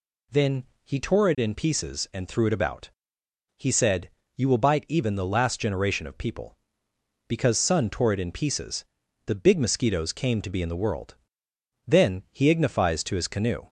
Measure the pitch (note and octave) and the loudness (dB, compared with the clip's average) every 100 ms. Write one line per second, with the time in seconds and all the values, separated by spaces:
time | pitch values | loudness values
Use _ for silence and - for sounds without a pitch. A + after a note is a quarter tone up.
0 | _ _ _ C#3 C#3 C3+ - _ _ C#3 | _ _ _ 2 2 0 -6 _ _ -6
1 | - G3 G3+ C#3+ A2 G2+ D#3+ D3 D2+ C#2 | 0 2 4 2 0 0 -2 -2 -6 -8
2 | - F#2+ F#2 - A2 G#2 D2+ B1 - _ | -8 -8 -4 0 2 2 -2 -4 -18 _
3 | _ _ _ _ _ _ C3+ - A#2 F#2 | _ _ _ _ _ _ -2 2 2 0
4 | F2+ _ _ - C3+ B2 C#3+ D3+ - E3 | -4 _ _ -4 2 4 4 2 0 -2
5 | A2 G2 F#2 G#2+ B2 - A2 F#2+ G2 - | 0 -2 -2 0 0 -2 -4 0 0 -2
6 | D2 - A#2+ - A1+ _ _ _ _ _ | -8 -8 -8 -8 -14 _ _ _ _ _
7 | _ _ _ A#2 B2+ A2 - F3+ G#2+ - | _ _ _ 0 0 2 0 2 0 2
8 | A#2+ G2 F2 - D3 - A1 - - _ | 0 2 -4 -4 -4 -4 -8 -12 -12 _
9 | _ _ - G2+ F3+ F#3 A#2 - A#2+ F2+ | _ _ -6 2 4 4 0 0 0 0
10 | D#2+ - C3 A2 F#2+ F#2 E2+ F2 G#2+ D2 | -4 -4 -2 -2 -4 -4 -4 -2 -2 -4
11 | A1+ - _ _ _ _ _ _ - E3 | -8 -20 _ _ _ _ _ _ 2 4
12 | C3+ F#2 - - C#3 E3 E3 - F2+ D#2+ | 4 -2 -10 2 2 4 2 2 2 0
13 | - F#2 - G2+ A#2 E2+ - | -2 -4 -4 -2 -2 -2 -8